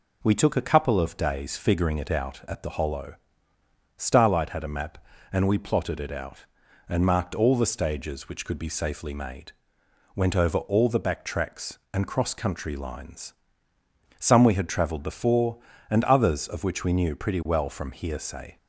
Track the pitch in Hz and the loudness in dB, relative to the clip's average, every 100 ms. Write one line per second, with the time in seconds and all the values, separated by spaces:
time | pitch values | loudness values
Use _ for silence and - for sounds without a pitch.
0 | _ _ 110 104 151 131 - 156 - 101 | _ _ 2 4 4 2 4 2 4 2
1 | 82 - 78 69 71 - - 90 82 76 | 0 -2 -4 -2 -8 -2 0 2 2 -2
2 | 73 76 67 - - 92 - - 78 71 | -2 -4 -4 -12 -12 -10 -8 -4 -2 -2
3 | 67 - _ _ _ _ _ _ _ _ | -8 -16 _ _ _ _ _ _ _ _
4 | - 131 110 90 78 80 73 73 76 - | 2 4 6 4 0 -6 -6 -6 -8 -10
5 | - - - 95 95 101 - 92 87 73 | -20 -20 -4 0 2 0 0 -2 -2 -6
6 | 71 69 67 - - _ _ _ - 87 | -6 -8 -10 -14 -20 _ _ _ -4 0
7 | 92 90 87 - 117 127 117 - 82 76 | 4 2 0 2 2 4 0 0 -2 -2
8 | 76 67 - - - 80 80 - 78 71 | -6 -10 -12 -12 -8 -6 -6 -4 -6 -6
9 | 76 71 67 65 - _ _ _ _ _ | -8 -8 -10 -12 -18 _ _ _ _ _
10 | _ - 92 92 85 90 - 101 120 113 | _ 0 2 4 2 2 2 2 4 2
11 | 90 85 - - 78 - - - _ 95 | -2 -4 -4 -4 -4 -6 -16 -16 _ -4
12 | 98 - 123 - - 85 80 69 67 64 | -2 -2 -4 -2 -4 -4 -6 -6 -8 -10
13 | 65 65 - _ _ _ _ _ _ _ | -14 -16 -18 _ _ _ _ _ _ _
14 | _ _ - 120 123 95 87 - 80 78 | _ _ 6 8 8 6 -2 0 0 -2
15 | 78 - 120 120 117 117 - - - 110 | -6 -2 0 2 0 -6 -20 -20 0 0
16 | 117 135 104 73 - - 98 - 90 90 | 4 4 4 2 -6 -4 -4 -2 0 2
17 | 87 71 - 92 80 80 71 - 69 - | 0 -2 -4 -4 0 0 -2 -8 -10 -8
18 | 82 73 - 67 65 _ | -8 -6 -8 -12 -14 _